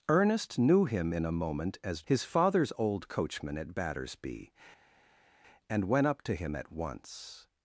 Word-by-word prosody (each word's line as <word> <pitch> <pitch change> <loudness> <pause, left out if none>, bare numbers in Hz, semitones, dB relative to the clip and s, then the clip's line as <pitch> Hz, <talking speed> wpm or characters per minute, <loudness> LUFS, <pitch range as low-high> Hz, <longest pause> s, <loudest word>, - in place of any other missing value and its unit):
Ernest 205 +7 +4
knew 175 +11 +7
him 85 - -1
in 85 -1 -1
a 80 - -2
moment 80 +2 -3
as 85 -5 -5
His 135 -3 +3
father's 175 -2 +3
old 105 -4 -1
coachman 75 0 -4
at 80 - -9
Battersby, 65 0 -7 1.2
and 105 -3 0
went 135 +8 +4
up 145 -1 -1
to 115 - -2
him 75 -4 -5
at 70 - -8
once. 80 -5 -10
100 Hz, 155 wpm, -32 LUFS, -, 1.2 s, knew